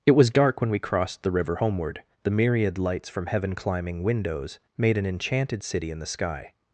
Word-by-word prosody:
It - - +12
was 140 -4 +8
dark 140 0 +5
when 120 -2 +1
we 105 - +1
crossed - - -2
the 95 - 0
river 90 -2 0
homeward; 95 -7 -2 0.2
the 100 - +1
myriad 110 -3 +2
lights 90 -1 -2
from 95 -3 -5
heaven 95 0 -1
climbing 90 -3 -4
windows 100 - -2 0.2
made 115 -2 +4
an 100 -1 0
enchanted 115 +5 -1
city 80 -4 -4
in 80 - -9
the 75 - -9
sky. - - -5
100 Hz, 205 wpm, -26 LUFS, 90-115 Hz, 0.2 s, It